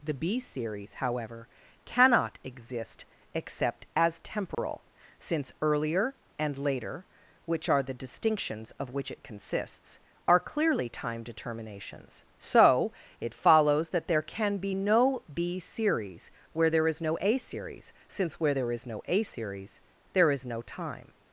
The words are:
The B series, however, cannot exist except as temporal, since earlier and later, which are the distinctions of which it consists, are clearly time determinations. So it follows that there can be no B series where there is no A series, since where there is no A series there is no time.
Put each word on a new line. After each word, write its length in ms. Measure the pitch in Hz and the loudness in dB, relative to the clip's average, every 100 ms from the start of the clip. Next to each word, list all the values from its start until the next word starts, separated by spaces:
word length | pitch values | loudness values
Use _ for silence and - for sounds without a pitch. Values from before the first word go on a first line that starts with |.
The 100 | 147 | -6
B 260 | 135 165 240 | -4 -2 -2
series, 540 | - 135 113 104 101 | -2 -4 -4 -6 -8
however, 520 | - 127 123 113 117 113 - - _ | -4 -2 -2 -6 -12 -16 -20 -20 _
cannot 540 | - 240 254 214 113 - | -4 4 6 6 2 -6
exist 600 | 139 123 113 120 113 - - _ _ | -12 -12 -8 -6 -6 -10 -14 _ _
except 520 | 165 - - 127 - - | -6 -4 0 0 -2 -4
as 240 | 160 165 - | 2 2 0
temporal, 640 | - 214 190 127 95 - _ _ - _ | -6 -6 -4 -4 -4 -6 _ _ -20 _
since 340 | - 156 135 - | -2 -2 -2 -2
earlier 560 | 156 151 151 170 247 - _ - | 2 2 2 0 0 -4 _ -4
and 180 | 151 139 | -4 0
later, 500 | 139 135 98 139 - _ - _ | -2 -2 -4 -8 -12 _ -20 _
which 240 | - 165 - | -4 -2 2
are 140 | 143 | 2
the 100 | 135 | 2
distinctions 800 | 127 131 - 220 214 - 107 110 | -6 -4 0 0 0 -2 -4 -8
of 180 | - 131 | -8 -4
which 220 | 135 139 | -4 -6
it 120 | - | -10
consists, 760 | - 107 - 151 - - - - _ _ - | -12 -8 -2 -2 -2 -6 -6 -8 _ _ 4
are 120 | 175 | 4
clearly 500 | - 294 320 247 120 | 4 0 2 2 -2
time 340 | - 123 117 | -4 -4 -6
determinations. 1000 | 117 113 131 113 110 101 - 98 - - - _ | -8 -8 -6 -6 -8 -10 -10 -12 -10 -10 -10 _
So 520 | - 240 175 127 202 - - - | 2 8 8 6 0 -6 -20 -8
it 140 | 120 | -8
follows 560 | - 185 156 151 147 165 | 2 6 8 6 2 0
that 180 | 175 - | -4 0
there 140 | 156 | -2
can 360 | - - 208 202 | -2 -4 -2 -2
be 180 | 196 | -2
no 520 | 190 202 220 262 262 - | -2 2 4 4 2 -6
B 260 | 147 175 180 | -4 -2 -2
series 720 | - - 220 139 101 95 - - - | -4 0 2 0 -4 -10 -12 -12 -8
where 180 | 160 160 | 0 2
there 160 | 160 160 | 4 2
is 140 | 156 | 0
no 160 | 160 160 | -2 0
A 160 | 190 254 | 0 0
series, 560 | - 117 90 62 - - - | -2 -4 -8 -10 -14 -16 -8
since 320 | - 170 - | -2 -2 0
where 160 | 151 | 0
there 160 | 135 120 | 2 0
is 160 | 120 123 | -2 -4
no 140 | 110 - | -8 -2
A 160 | 185 | 0
series 580 | 214 - 107 98 95 - _ _ _ | 0 -4 -6 -6 -8 -12 _ _ _
there 180 | 190 165 | 4 4
is 120 | 139 | 4
no 180 | 127 117 | -2 -6
time. 500 | - - 160 - - _ _ | -6 -8 -8 -8 -14 _ _